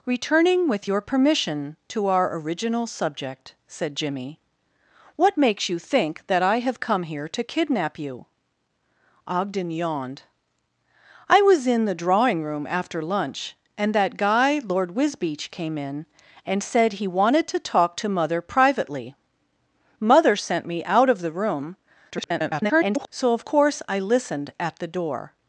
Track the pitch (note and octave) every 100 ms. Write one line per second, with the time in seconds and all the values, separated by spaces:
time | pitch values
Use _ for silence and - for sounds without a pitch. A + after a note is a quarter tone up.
0 | - B3 - D#4 F4 F4+ E4+ G3+ - G3
1 | G3+ C4 C#4 D#4 - D3 C#3+ D#3 _ A3+
2 | G3 F#3 F#3 E3 D#3 F3 A3+ A#3 A#3 -
3 | E3 C#3+ C3 C3+ - _ _ - D#3 C#3+
4 | D3+ C#3 B2+ D#3+ _ _ _ _ _ _
5 | - - F#4 G4 C4 G3+ - E3+ - C4
6 | D#3+ E3 - F3+ F#3 A#3 B3 A#3 - G3
7 | E3 D3+ D3+ - A#3 D#4 E4 A#3+ D3+ -
8 | C#3+ B2+ - _ _ _ _ _ _ _
9 | _ _ - F3+ G3+ G3 F3 D#3+ E3+ D3+
10 | B2+ C#3 _ _ _ _ _ _ _ _
11 | _ - - F4+ G4 F4 B3 A#3 G#3+ E3+
12 | E3+ G3 B3+ E3+ D3+ D3+ D3 F3 F3+ E3+
13 | D#3 G3+ G#3 E3 - - _ - G#3 G#3+
14 | F#3+ F3+ G3+ A3+ C4+ D4 A3+ F3+ F3+ F#3+
15 | D4 - E3+ D3 - - D#3+ D#3 C#3 C#3+
16 | E3 _ _ - - G3 - A#3 A3+ G3+
17 | G3 F3+ G#3 D4 D#4+ F4 - G3 F3 -
18 | G#3+ F#3 D#3 E3+ - C4 C4 C4 - C#3
19 | A#2+ - _ _ _ _ _ _ _ _
20 | A3 C#4+ D#4+ G#3 - E3+ - E3+ - G#3
21 | C4 G#3 E3+ E3 G#3+ D3 D3 F#3 _ _
22 | _ E3 - E3+ D#3 D3+ G#3 D#4+ D4+ G#3
23 | - - B3+ A#3 - D4 D4 C#4+ - G3
24 | F#3+ B3 - D3 C#3+ - E3+ - E3 F3
25 | E3 A#2+ - _